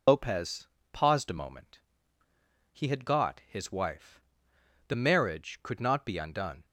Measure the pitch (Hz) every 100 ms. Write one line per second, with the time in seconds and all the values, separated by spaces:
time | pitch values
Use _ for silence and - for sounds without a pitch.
0 | - 143 127 92 87 - - _ _ -
1 | 147 151 - 85 67 65 - - _ _
2 | _ _ _ _ _ _ _ - 143 135
3 | 123 147 92 - _ 101 - 95 90 73
4 | - - _ _ _ _ _ _ _ 120
5 | 131 180 110 80 - - - 123 123 139
6 | - 87 78 82 95 69 -